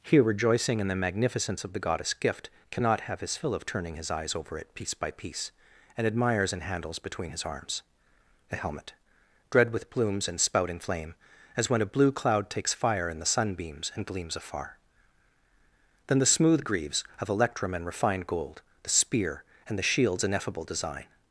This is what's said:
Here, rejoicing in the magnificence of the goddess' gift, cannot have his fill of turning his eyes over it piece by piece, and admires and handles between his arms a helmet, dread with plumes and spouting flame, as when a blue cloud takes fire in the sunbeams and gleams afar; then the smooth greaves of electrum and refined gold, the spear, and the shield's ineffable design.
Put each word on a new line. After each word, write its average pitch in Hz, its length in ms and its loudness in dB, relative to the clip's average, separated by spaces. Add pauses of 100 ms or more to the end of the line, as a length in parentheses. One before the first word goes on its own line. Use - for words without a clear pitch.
Here, 147 200 8
rejoicing 113 560 2
in 98 80 0
the 95 80 0
magnificence 95 680 0
of 90 100 -10
the 98 60 -6
goddess' 80 340 -2
gift, - 360 -2 (200)
cannot 113 320 2
have 92 200 -8
his - 160 -6
fill 139 160 -2
of 85 120 -6
turning 85 300 -4
his 78 160 -8
eyes 80 240 -4
over 80 220 -6
it - 160 -12
piece - 200 -8
by 78 180 -4
piece, - 400 -10 (460)
and 117 100 0
admires 110 440 2
and 90 120 -6
handles 82 360 -6
between 92 320 -8
his 82 140 -8
arms - 400 -8 (680)
a - 40 -4
helmet, - 380 -8 (580)
dread 120 200 6
with - 180 -4
plumes 101 380 0
and 87 140 -4
spouting 87 380 2
flame, 82 380 -6 (420)
as 120 120 0
when 117 120 4
a 107 40 4
blue 135 260 6
cloud 107 380 2
takes - 240 -2
fire 98 360 0
in 80 100 -6
the 78 60 -10
sunbeams 85 680 -2
and 104 100 -4
gleams 90 300 -6
afar; - 420 -8 (1300)
then 135 120 4
the 135 60 6
smooth 160 380 6
greaves 80 400 -2 (160)
of 101 80 -4
electrum 104 460 0
and 85 120 -4
refined 92 420 0
gold, 82 340 -4 (220)
the - 60 -10
spear, 90 540 0 (240)
and 107 100 -2
the 95 60 -2
shield's 98 400 2
ineffable 98 400 -2
design. 80 420 -6 (260)